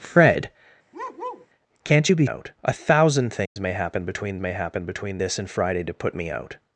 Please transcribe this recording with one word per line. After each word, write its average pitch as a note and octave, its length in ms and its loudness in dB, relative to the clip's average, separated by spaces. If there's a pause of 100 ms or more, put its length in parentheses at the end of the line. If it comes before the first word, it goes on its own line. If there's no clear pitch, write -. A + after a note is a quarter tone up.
"Fred, D3 480 4 (1300)
can't D3+ 260 4
you F#3+ 80 4
be D#3 120 2
out? - 260 -6 (140)
A - 80 0
thousand C#3+ 600 2
things - 280 -6
may F#2 140 -2
happen F#2 300 -4
between F#2+ 360 -6
may F#2 140 -4
happen F#2 300 -6
between F#2+ 340 -8
this F#2 200 -2
and G2 100 -6
Friday F2+ 360 -2
to E2+ 100 -8
put - 200 -4
me E2+ 160 -6
out. B1+ 260 -10 (200)